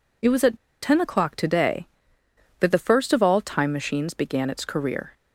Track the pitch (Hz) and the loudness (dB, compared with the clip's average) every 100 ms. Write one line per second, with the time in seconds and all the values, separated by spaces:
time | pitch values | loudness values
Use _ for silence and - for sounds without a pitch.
0 | _ _ 233 254 254 - _ _ - 311 | _ _ 0 2 0 0 _ _ 0 2
1 | 349 - 160 - 160 170 131 - - _ | 2 0 -2 -2 0 2 0 -2 -10 _
2 | _ _ _ _ _ _ 180 180 - 240 | _ _ _ _ _ _ 0 0 2 2
3 | - 277 190 196 - - 143 147 - 143 | 2 2 4 2 0 -2 -2 -2 -4 -4
4 | 156 - 147 135 135 - - 156 139 - | -6 -6 -4 -2 -4 -6 -6 -4 -4 -6
5 | - _ _ | -10 _ _